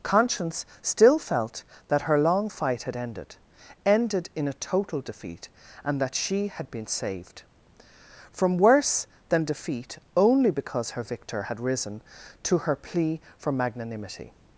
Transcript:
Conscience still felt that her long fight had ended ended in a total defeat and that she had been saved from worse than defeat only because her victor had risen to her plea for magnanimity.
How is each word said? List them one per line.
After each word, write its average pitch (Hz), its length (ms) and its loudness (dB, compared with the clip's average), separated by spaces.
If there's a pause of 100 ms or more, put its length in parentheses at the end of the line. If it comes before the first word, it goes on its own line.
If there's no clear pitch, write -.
Conscience 202 600 0 (160)
still 269 380 6
felt 117 440 -4 (260)
that 143 140 2
her 151 160 4
long 185 300 2
fight 131 340 -4
had 120 120 -6
ended 117 420 -8 (480)
ended 208 500 2
in 147 120 -2
a 139 60 -4
total - 480 -4
defeat - 480 -12 (340)
and 143 180 -2
that 131 140 -2
she 202 320 -2
had 160 240 -10
been 113 160 -8
saved - 560 -8 (880)
from 180 260 0
worse 240 480 4 (240)
than 165 160 2
defeat 143 540 -6 (180)
only 240 320 6
because 139 420 -4
her 120 120 -6
victor 110 400 -6
had 104 180 -6
risen 117 420 -4 (440)
to 180 140 2
her 170 180 0
plea 165 440 -2 (160)
for - 140 -4
magnanimity. 117 840 -6 (240)